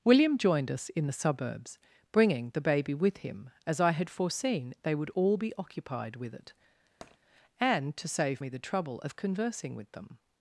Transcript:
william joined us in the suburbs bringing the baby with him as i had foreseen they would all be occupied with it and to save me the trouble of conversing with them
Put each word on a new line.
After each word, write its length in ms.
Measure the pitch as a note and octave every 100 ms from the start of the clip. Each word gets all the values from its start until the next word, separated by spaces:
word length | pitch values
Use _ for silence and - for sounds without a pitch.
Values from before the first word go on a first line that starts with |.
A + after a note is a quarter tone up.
william 360 | A#3 C4 D#4 C4+
joined 320 | G3 D3+ C3
us 180 | C3+ -
in 200 | - C#3+
the 60 |
suburbs 640 | - D#3+ C3 B2 A2+ A#2 - _ _ _
bringing 380 | G#3+ A3 B2+ A#2+
the 100 | D#3
baby 340 | D3+ D3 C#3+
with 220 | C#3+ G3 -
him 320 | - G2+ B2+ _ -
as 140 | D#3+
i 100 | F3
had 180 | D#3+ F3
foreseen 640 | - F3+ - C4 F3+ B2 -
they 120 | D#3
would 160 | D3+ D3+
all 240 | - F#3+ G#3
be 160 | A3 -
occupied 600 | F3+ - - B2 A2+ A#2
with 180 | A#2+
it 180 | - - - _ _ _ _ - _ _ _ _ _
and 360 | B3+ F#3 C#3 -
to 120 | E3
save 360 | - C#3+ C3+
me 80 | C3+
the 100 | B2+
trouble 400 | - F#3+ D#3 A#2+
of 160 | C#3+ -
conversing 600 | G3 F#3+ A#3 A3 C3+ A#2
with 140 | G2+
them 260 | - G#2+ A#2+ _ _